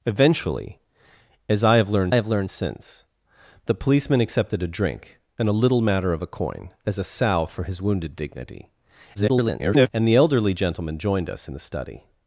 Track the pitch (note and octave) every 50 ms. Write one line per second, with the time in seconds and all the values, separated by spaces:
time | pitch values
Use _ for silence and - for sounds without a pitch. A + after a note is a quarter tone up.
0 | _ A#2+ G#2 G#2 C3+ D#3 E3+ - - F2 C#2 G#1+ G1+ G1+ - _ _ _ _ _
1 | _ _ _ _ _ _ _ _ _ - G#2+ G2+ A2+ A2 A#2 A#2 G#2 G2 G#2 G2+
2 | F#2+ F2+ B2 A#2+ G2+ A2 A2 G2+ F#2+ F#2+ - - G2+ D2 G#1+ - - - - -
3 | _ _ _ _ _ _ _ _ - - _ - _ - A2 - - C3+ C#3 C#3+
4 | - - C#3+ B2 A2+ - - - G#2 - - F2+ F2+ E2+ E2 - G2+ D#2+ A#1+ A1
5 | - - - _ _ _ _ - A#2 G#2+ G#2 G#2+ A#2+ B2+ B2+ A#2+ A2+ G#2+ G2 F#2+
6 | F#2 F#2 E2+ D#2 F2 - - - F2+ C2 G1+ G1+ G1+ F2+ _ _ _ G#2+ F#2+ G2
7 | F#2 - - - B2+ A2 F#2+ E2+ D#2+ E2 - - F2 D#2+ F#2 F2 F#2+ G#2 G#2 F#2+
8 | D#2+ D2+ C#2 - D2+ C#2 - B1+ B1 - - G1+ - _ _ _ _ _ _ _
9 | - - - G2+ G#2 A2 C3 B2 A#2 A2+ D2 - - F2 G#2 D3 B2+ B2 - A2+
10 | A2+ A2+ A2+ B2 D3 D#3+ C#3+ A#2+ G#2+ G2+ F#2 F2 G2 F2 D#2+ - E2+ D#2 D#2 D#2
11 | - G2+ G2 F#2+ E2+ - G1+ - - - C2+ C#2 - - - D2+ B1 - G1+ -
12 | _ _ _ _ _